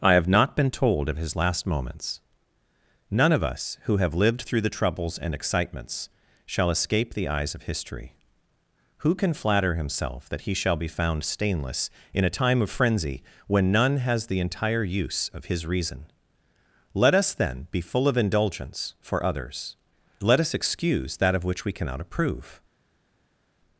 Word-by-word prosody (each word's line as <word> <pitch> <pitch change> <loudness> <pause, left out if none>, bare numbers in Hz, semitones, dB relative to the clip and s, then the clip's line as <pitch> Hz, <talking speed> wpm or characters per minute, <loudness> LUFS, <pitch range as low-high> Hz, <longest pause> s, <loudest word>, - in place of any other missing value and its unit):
I 95 -2 +8
have 90 -1 +5
not 105 +8 +5
been 140 -3 +3
told 105 - +1
of 75 - -3
his 80 -1 -4
last 90 +3 0
moments. 75 -8 -4 0.9
"None - - +5
of - - +4
us, - - -4
who 105 - +2
have 90 -4 +1
lived 115 +6 +3
through 120 -1 0
the 110 - -2
troubles 85 -1 -1
and 85 -3 -4
excitements, - - -3 0.3
shall 90 -2 +1
escape 110 +7 +1
the 100 -3 -2
eyes 75 0 -2
of - - -14
history. - - -7 0.8
Who 155 +3 +2
can 185 -4 0
flatter 100 -8 +2
himself 75 -4 -4
that - - -5
he 100 - -3
shall 85 - +2
be 80 +1 -4
found 80 -1 -2
stainless 75 -6 -1 0.2
in 95 - +3
a 90 -1 +1
time 125 +2 +3
of 100 - -3
frenzy 105 - +1 0.2
when 100 -2 +3
none 125 +7 +4
has 120 -4 0
the 95 -4 -2
entire 110 +6 -1
use 95 -2 -1
of - - -12
his 85 -2 -3
reason? 85 -4 -3 0.9
Let - - +6
us - - +4
then 65 +4 -2
be 90 - -2
full 125 +11 0
of 140 - +2
indulgence 105 -3 0
for - - -3
others; - - -4 0.4
let 120 +6 +5
us 165 0 +1
excuse 170 -1 0
that 95 -1 +4
of 90 - -2
which 90 0 -3
we - - -2
cannot - - -6
approve. - - -4
95 Hz, 170 wpm, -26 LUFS, 85-115 Hz, 0.9 s, I